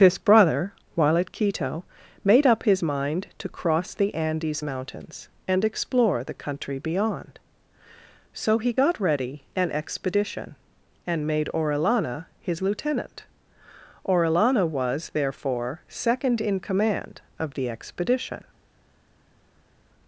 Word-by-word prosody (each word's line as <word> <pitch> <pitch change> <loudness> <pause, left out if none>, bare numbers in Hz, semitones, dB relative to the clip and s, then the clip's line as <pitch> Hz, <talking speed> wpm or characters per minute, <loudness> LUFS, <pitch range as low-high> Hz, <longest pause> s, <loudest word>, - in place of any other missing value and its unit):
This 185 -2 +9
brother, 200 -2 +6 0.2
while 155 -1 +4
at 175 +1 0
Quito, 175 - -2 0.4
made 245 +8 +7
up 230 -3 +4
his 195 -4 +3
mind 150 +3 -1
to - - -6
cross 165 +1 -1
the 200 0 0
Andes 155 -1 -2
Mountains 135 -3 -8 0.2
and 185 +3 +3
explore 220 - +2
the - - -8
country 140 -1 -6
beyond. 190 +9 -2 0.9
So 220 +1 +1
he 240 +1 -1
got 275 +6 +2
ready 145 -6 -1
an 185 -2 +1
expedition, 185 +6 -3 0.5
and 165 -3 -1
made 155 0 0
Orellana 155 - 0
his 170 -3 -3
lieutenant; 210 +10 -3 0.8
Orellana 185 +5 +3
was, 140 0 -2
therefore, 135 -1 -3
second 245 0 0
in 205 -3 0
command 200 +3 -1 0.2
of 155 -3 -4
the 130 -4 -2
expedition. 210 - -3
175 Hz, 115 wpm, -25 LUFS, 150-210 Hz, 0.9 s, This